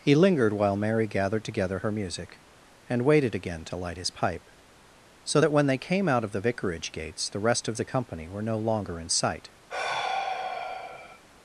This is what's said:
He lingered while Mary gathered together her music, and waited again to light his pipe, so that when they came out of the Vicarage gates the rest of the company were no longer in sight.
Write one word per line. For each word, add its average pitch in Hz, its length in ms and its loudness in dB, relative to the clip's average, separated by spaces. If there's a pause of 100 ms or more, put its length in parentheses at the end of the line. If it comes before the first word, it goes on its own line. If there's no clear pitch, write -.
He 143 140 6
lingered 151 360 6
while 101 240 2
Mary 110 300 2
gathered 104 400 0
together 95 340 -2
her 107 140 -2
music, 92 500 -6 (460)
and 123 160 0
waited 139 320 4
again 85 300 -6
to - 100 -8
light 87 220 -6
his 90 120 -6
pipe, - 400 -4 (760)
so 147 160 4
that 147 120 6
when 147 140 4
they 131 140 2
came 185 280 0
out 123 160 4
of 101 100 -6
the 101 80 -2
Vicarage 95 500 -2
gates - 400 -8
the 104 80 -6
rest 113 280 2
of 110 100 -4
the 113 80 -2
company 92 440 -4
were 98 160 -8
no 110 160 -2
longer 104 400 -2
in 82 100 -10
sight. 87 420 -2 (1900)